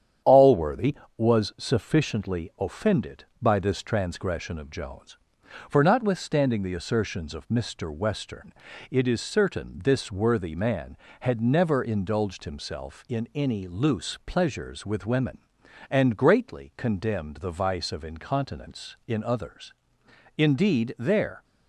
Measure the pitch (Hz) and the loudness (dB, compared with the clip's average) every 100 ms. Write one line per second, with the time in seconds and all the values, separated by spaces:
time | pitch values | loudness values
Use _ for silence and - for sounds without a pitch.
0 | _ _ - 135 135 101 76 71 117 - | _ _ 8 10 10 8 0 -2 -2 -4
1 | - - 113 113 101 - - 120 - 127 | -16 0 4 4 2 -8 -2 -2 2 0
2 | - 110 95 90 82 - 92 - 214 170 | 2 -4 -4 -6 -6 -6 -8 0 2 2
3 | - - - _ 117 104 98 90 - 110 | 0 -12 -20 _ 2 4 2 -2 -2 -2
4 | 90 - 95 82 - 80 73 87 69 - | -2 -4 -4 -4 -6 -10 -10 -10 -10 -12
5 | - - _ _ _ - - 147 156 247 | -20 -20 _ _ _ -20 0 4 6 4
6 | 214 185 - 151 135 110 95 87 - 117 | 2 -2 0 2 2 2 -2 -6 -2 0
7 | 98 92 78 80 - 117 - - 85 76 | 0 -6 -8 -10 -2 -2 -2 -8 -10 -4
8 | 107 - - - - _ - - - 127 | -4 -4 -10 -16 -18 _ -20 -20 -4 0
9 | 123 117 - 220 196 - 64 64 135 131 | 2 0 0 0 2 0 -8 -4 0 0
10 | - 95 113 113 87 82 113 95 67 - | 0 -2 0 0 -2 -2 -2 -2 -8 -16
11 | - - - 113 117 151 175 135 117 107 | -20 -6 -4 0 2 2 2 0 0 -2
12 | 90 107 104 - 87 73 - 73 67 - | 0 -2 -2 -6 -12 -12 -10 -10 -10 -16
13 | - 113 113 147 139 107 92 90 151 107 | -8 -6 -6 -4 -2 -2 -6 -2 0 0
14 | - - - 175 175 - 64 65 98 104 | -4 -12 -6 -2 -2 -4 -10 -12 -6 -6
15 | 101 127 110 - _ _ - - - 135 | -2 -2 -2 -6 _ _ -20 -20 -2 2
16 | 131 104 135 226 - 71 69 - 123 98 | 2 4 4 4 2 -16 -16 -6 -4 -2
17 | 110 98 76 73 95 82 95 92 - 85 | -2 -4 -6 -8 -8 -2 -2 -2 -6 -8
18 | 80 80 - 139 139 71 - - - - | -10 -14 -4 -4 -4 -10 -14 -18 -18 -18
19 | - 110 107 120 85 - - _ _ _ | -4 -4 -2 -4 -6 -14 -20 _ _ _
20 | _ - _ - 151 131 208 135 113 - | _ -20 _ 0 2 4 4 2 0 -4
21 | 120 208 117 95 _ _ | 0 0 0 -8 _ _